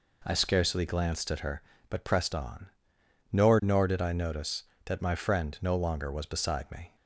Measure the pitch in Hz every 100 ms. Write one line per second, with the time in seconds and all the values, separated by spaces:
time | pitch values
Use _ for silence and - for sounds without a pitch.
0 | _ _ - 92 - 92 87 90 87 87
1 | 85 80 - 78 73 71 _ _ _ -
2 | - 95 - 82 60 - - _ _ _
3 | _ _ _ 98 107 113 101 98 95 92
4 | 87 87 85 76 76 - - _ - 95
5 | 92 87 - 95 76 - 92 90 85 80
6 | 71 73 71 - - 73 67 - 85 _